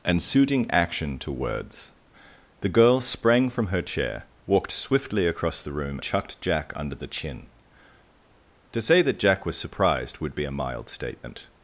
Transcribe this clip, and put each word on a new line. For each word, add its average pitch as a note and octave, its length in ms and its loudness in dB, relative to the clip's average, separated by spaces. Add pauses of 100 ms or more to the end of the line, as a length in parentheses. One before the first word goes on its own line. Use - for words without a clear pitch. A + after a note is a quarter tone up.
And F2 180 2
suiting C3+ 500 4
action D#2 480 0
to - 120 -6
words, A1+ 600 -6 (680)
the G2+ 80 0
girl A#2 320 6
sprang B2 500 2
from A2+ 160 -2
her F2+ 160 0
chair, A1+ 420 -4 (220)
walked F#2+ 240 2
swiftly G#2+ 560 0
across E2 340 -2
the D2+ 100 -8
room C#2+ 300 -4
chucked - 400 -4
Jack D#2+ 340 -2
under C#2+ 200 -6
the C2+ 120 -10
chin. B1+ 420 -10 (1200)
To A#2 80 -2
say E3+ 220 4
that C3+ 160 0
Jack G2 260 2
was E2 140 -2
surprised C#2 640 0
would D2 140 -4
be D2 120 -2
a C#2 140 -6
mild B1 280 -6
statement. - 600 -10 (160)